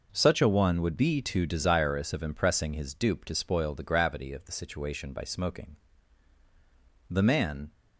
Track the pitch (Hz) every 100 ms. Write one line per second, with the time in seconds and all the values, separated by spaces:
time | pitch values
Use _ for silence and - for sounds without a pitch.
0 | _ - 147 156 120 101 95 87 85 78
1 | 151 147 - 92 82 82 85 85 76 71
2 | 71 76 78 76 92 - 78 76 69 -
3 | 117 87 - 82 - 87 78 67 73 82
4 | 82 71 67 67 - - - - 73 71
5 | 69 67 - - 90 - - 73 _ _
6 | _ _ _ _ _ _ _ _ _ _
7 | _ 90 104 151 87 69 76 _ _